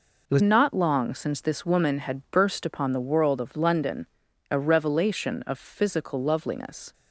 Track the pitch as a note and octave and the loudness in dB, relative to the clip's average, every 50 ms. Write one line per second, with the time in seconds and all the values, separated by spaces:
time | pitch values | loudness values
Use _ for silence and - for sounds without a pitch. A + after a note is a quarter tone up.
0 | _ _ _ _ _ _ C#3 C#3 G3+ G3+ G#3+ A3+ C#4 - - F#3 F3+ D#3+ D3 C3+ | _ _ _ _ _ _ 2 4 4 6 6 6 4 4 2 0 2 2 2 2
1 | A#2+ - - - - D3+ D3 - - D#3 D3 - - E3+ F3 F3+ E3+ D3 C#3 C#3+ | 0 -2 -4 -6 -4 -4 -4 -2 -2 -4 -4 -2 -2 0 2 2 2 2 0 -2
2 | - - C3+ C3+ - _ - F3+ G3 G3 - - - D#3+ - - C#3+ C3 C3 C3 | -4 -6 -8 -8 -8 _ 2 2 2 2 0 -4 -8 -8 -4 -2 -2 -2 0 -2
3 | B2 C3 D3+ D#3+ D#3+ D3 C#3 B2+ B2 - - D3+ D#3+ E3+ E3+ E3 C#3+ C3 - - | -2 0 0 2 2 2 0 0 -4 -8 -4 0 0 2 2 2 0 -2 -6 -6
4 | E2+ _ _ _ _ _ _ _ _ _ - C#3 C#3 D#3 D#3+ D#3+ D3+ D3+ D3 D#3 | -12 _ _ _ _ _ _ _ _ _ -2 -2 2 2 2 2 2 0 0 0
5 | F#3 A3 G3 - - B2+ F2 D#2+ - - - - - - - - G#3 G3+ - D#3+ | 0 0 -2 -4 -6 -6 -6 -6 -6 -8 -8 -8 -10 -20 -4 -2 -2 -2 -2 -6
6 | - - - C3 B2+ D3 D#3 D#3+ - B2+ E2 G#1+ G1+ - - - - - _ _ | -6 -4 -6 -4 -2 0 -2 -2 -2 -6 -8 -6 -10 -14 -14 -16 -18 -20 _ _
7 | _ _ | _ _